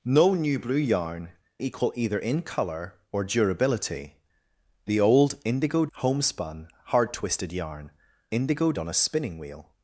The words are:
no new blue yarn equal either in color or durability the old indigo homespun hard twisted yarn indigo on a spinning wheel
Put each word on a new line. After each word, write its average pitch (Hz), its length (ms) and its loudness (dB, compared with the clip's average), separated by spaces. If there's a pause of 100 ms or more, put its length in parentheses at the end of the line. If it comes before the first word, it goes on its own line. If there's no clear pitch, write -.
no 156 300 6
new 151 240 0
blue 123 240 -2
yarn 85 480 0 (300)
equal - 380 -2
either 107 220 0
in 139 240 -2
color 87 540 -6 (160)
or 101 120 -2
durability 98 920 0 (680)
the 104 160 2
old 135 440 6
indigo 147 500 0
homespun 85 720 -2 (180)
hard 120 280 2
twisted 90 380 -4
yarn 78 400 -6 (400)
indigo 147 460 0
on 82 100 -4
a 85 60 -6
spinning 95 440 -2
wheel 71 340 -14 (120)